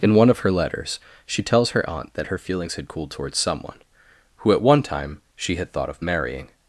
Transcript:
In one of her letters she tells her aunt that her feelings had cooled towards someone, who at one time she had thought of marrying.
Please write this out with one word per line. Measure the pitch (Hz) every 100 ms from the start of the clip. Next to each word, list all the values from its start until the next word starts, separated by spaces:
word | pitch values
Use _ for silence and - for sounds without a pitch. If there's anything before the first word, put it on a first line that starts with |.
In | 104
one | 107 120
of | 120
her | 98
letters | 90 76 - - - - -
she | - -
tells | - 120 120
her | 117 -
aunt | 82 -
that | - 76
her | 92
feelings | - 92 85 -
had | 71
cooled | 87 76
towards | - 69 -
someone, | - 82 - - _ _ _ _ _ _
who | 110
at | 98
one | 123 147
time | - 71 71 80 _ _
she | - 82
had | -
thought | - 65
of | -
marrying. | 87 85 62 65 - _